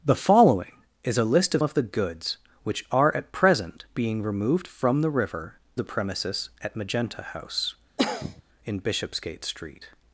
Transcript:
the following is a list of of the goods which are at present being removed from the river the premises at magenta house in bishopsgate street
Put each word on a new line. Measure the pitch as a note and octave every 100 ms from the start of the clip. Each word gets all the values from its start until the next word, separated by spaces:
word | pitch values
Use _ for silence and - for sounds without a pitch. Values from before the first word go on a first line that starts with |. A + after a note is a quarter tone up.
the | D3
following | - - G#3+ G#3 G2 - - _ _
is | - A#2
a | A2
list | D3 F#3
of | D3
of | D3
the | -
goods | A2 A2+ F#2 E2 - - _ _
which | - - -
are | B2+ D3+
at | C#3+ -
present | - F#3+ C#3 E2+ - -
being | - A2+ A2
removed | G#2+ G2+ G#2+ F3+ -
from | - B2+ C#3
the | D#3
river | C#3+ G2+ E2+ D#2+ - _
the | -
premises | G2+ - G2 F#2 F#2 G2 - _
at | G#2 A2
magenta | G2 A#2+ A2 -
house | - D#2+ - - - - _ - - - - - _ _
in | - G2+
bishopsgate | G#2+ G2+ G2 - E2+ D#2+
street | - - D#2 C2+ - _ _